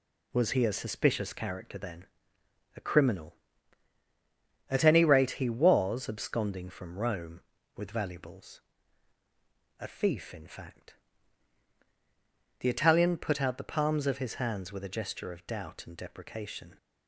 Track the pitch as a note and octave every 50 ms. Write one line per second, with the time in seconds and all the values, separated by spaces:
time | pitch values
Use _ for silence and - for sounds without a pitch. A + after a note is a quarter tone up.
0 | _ _ _ _ _ _ - B2 A#2+ - - C3 A#2+ G#2+ G2 - - G#2+ - -
1 | - F#2+ - - G#2 - - - A2+ G2+ F#2 F#2+ - - - F#2+ G2+ F2+ E2+ E2+
2 | - _ _ _ _ _ _ _ _ _ _ _ _ _ _ - _ - - D#3
3 | C#3+ B2+ G#2 E2+ D#2 D#2 _ _ _ _ _ _ _ _ _ _ _ _ _ _
4 | _ _ _ _ _ _ _ _ _ _ _ _ _ _ C3+ C3+ - D#3 D#3+ E3
5 | E3+ D#3 C#3+ C3+ C3+ B2 - - C3+ A#2+ A2+ A#2+ D3 F#3 D#3 A2 F#2+ F#2+ A2 B2
6 | - - A2 - - - - A#2 G#2+ G#2 F#2 F#2 F2+ F2+ - - F#2+ E2+ F2 F#2+
7 | A2+ A#2+ G#2+ F2+ E2+ E2 E2 F2 _ _ _ _ _ _ _ - G#2 G2 G#2 A2+
8 | G2+ F#2 F2 E2+ - F2 F2 G2 - - - - _ _ _ _ _ _ _ _
9 | _ _ _ _ _ _ _ _ _ _ _ _ _ _ _ _ - - - -
10 | - G3+ C#3 F#2 - - - E2 D#2 D#2+ - - F2 E2 - _ _ - - _
11 | _ _ _ _ _ _ _ _ _ _ _ _ _ _ _ _ _ _ _ _
12 | _ _ _ _ _ _ _ _ _ _ _ _ - B2+ A#2+ - - E3 D#3+ E3+
13 | E3+ F3 F3 D#3+ - - D3 - C#3+ C3 B2+ - - - - D#3 D3 D3+ D#3 D3+
14 | C3+ C#3 B2 - C3 A#2 - - C3 A#2+ A2 G2 F#2 - G2+ G2 F#2 F#2 - A2+
15 | G2 - - - G#2 F#2 F2 E2+ _ - A2+ G#2+ F#2+ D#2+ - - - - E2+ -
16 | F2+ - _ - F2 - - A2+ G#2+ G#2 - - - F2 F#2+ _ _ _ _ _
17 | _